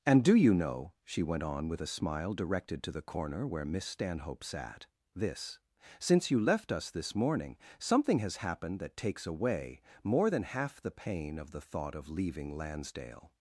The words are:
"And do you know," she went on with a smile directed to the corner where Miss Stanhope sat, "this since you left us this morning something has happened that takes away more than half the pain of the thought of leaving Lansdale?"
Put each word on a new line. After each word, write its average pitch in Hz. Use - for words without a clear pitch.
"And 135
do 190
you 143
know," 76
she -
went 80
on 76
with 80
a 78
smile 80
directed 87
to -
the 73
corner 82
where 78
Miss 85
Stanhope 78
sat, -
"this 90
since -
you 127
left 165
us 85
this -
morning 104
something 240
has 104
happened 87
that 80
takes -
away 80
more 160
than 143
half 135
the 104
pain 78
of 73
the 76
thought 73
of 73
leaving 78
Lansdale?" 73